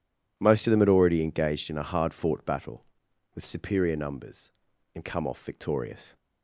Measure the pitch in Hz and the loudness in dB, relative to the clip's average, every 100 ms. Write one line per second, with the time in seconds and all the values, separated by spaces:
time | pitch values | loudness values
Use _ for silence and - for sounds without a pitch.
0 | _ _ _ _ 104 107 - 110 101 95 | _ _ _ _ 4 4 4 4 6 6
1 | 90 85 80 78 76 76 - 78 71 87 | 6 4 0 -2 -2 -2 -6 -6 -4 -2
2 | 82 - 82 76 - 69 - 58 _ _ | -2 -2 -2 -2 -4 -6 -8 -16 _ _
3 | _ _ _ - - - - 98 87 78 | _ _ _ -8 -6 -6 -2 0 0 0
4 | 73 67 53 - - _ _ _ _ 85 | -4 -8 -12 -18 -20 _ _ _ _ -14
5 | - 87 73 64 - - - 71 57 - | -6 -4 -4 -6 -12 -10 -4 -4 -4 -12
6 | - _ _ _ | -18 _ _ _